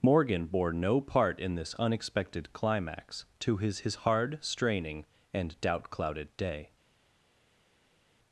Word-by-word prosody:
Morgan 125 - +6
bore 90 -1 +1
no 95 +10 +4
part 140 0 +3
in 95 -1 -2
this 85 -2 -5
unexpected 115 -1 -1
climax 105 -8 -2
to 115 -3 +2
his 105 -1 -1
his 110 -2 -2
hard 115 +7 +3
straining 85 - 0 0.3
and 85 -6 -3
doubt - - 0
clouded 75 -1 -4
day. 85 -7 -4
95 Hz, 125 wpm, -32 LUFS, 85-115 Hz, 0.3 s, Morgan